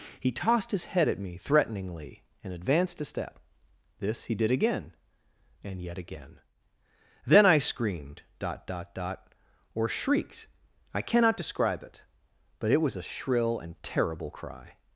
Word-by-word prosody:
He 130 - +1
tossed 225 - +1
his 190 -4 -1
head 175 -4 +2
at - - 0
me 90 -3 -8
threateningly 95 - 0 0.2
and 95 - -7
advanced 160 - +1
a - - -2
step. - - -5 0.6
This 110 +3 -2
he 115 - -2
did 110 +2 +1
again, 130 - 0 0.7
and 95 -3 -8
yet 85 0 -8
again. 80 -6 -12 0.9
Then 200 +10 +9
I 170 -6 +8
screamed 90 - -2 0.2
dot - - -6
dot 85 -1 -8
dot 95 0 -7 0.4
or 115 0 +1
shrieked, 285 - -1 0.5
I - - 0
cannot 230 -1 +4
describe 175 - -1
it, - - -18 0.6
but 110 - 0
it 155 - +5
was 145 -8 +1
a 90 - -6
shrill 115 +1 0
and 85 -1 -13
terrible 80 -2 -2
cry. - - -13
110 Hz, 155 wpm, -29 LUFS, -, 0.9 s, Then